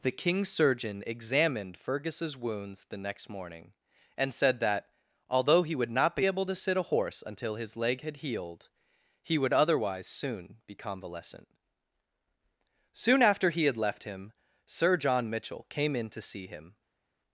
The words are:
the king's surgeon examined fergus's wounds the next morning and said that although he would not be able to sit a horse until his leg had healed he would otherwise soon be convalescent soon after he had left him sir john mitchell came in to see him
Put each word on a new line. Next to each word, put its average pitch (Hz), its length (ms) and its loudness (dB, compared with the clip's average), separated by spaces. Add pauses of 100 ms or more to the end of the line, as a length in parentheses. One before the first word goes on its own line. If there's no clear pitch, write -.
the 135 100 2
king's 185 380 0
surgeon 120 560 2
examined 117 720 0
fergus's 143 600 -4
wounds 101 520 -6
the 104 80 -10
next 101 320 -8
morning 87 440 -12 (440)
and 135 160 -2
said 127 280 2
that 104 260 0 (420)
although 135 340 6
he 156 120 -2
would 120 160 0
not 135 240 2
be 147 100 2
able 190 200 0
to 185 100 -4
sit 185 220 0
a 185 60 0
horse 104 420 0
until 110 300 -4
his 110 200 -8
leg 120 260 0
had 147 160 -8
healed 95 520 -6 (520)
he 160 160 0
would 135 160 4
otherwise 127 540 4
soon 110 500 -4 (100)
be 101 80 -12
convalescent 92 760 -8 (1400)
soon 262 280 4
after 202 280 4
he 156 160 2
had 127 120 4
left 104 280 -2
him 98 260 -8 (340)
sir 180 320 2
john 127 320 2
mitchell - 400 -6
came 147 260 0
in 113 160 -2
to 110 100 -8
see 95 260 -6
him 87 280 -12 (580)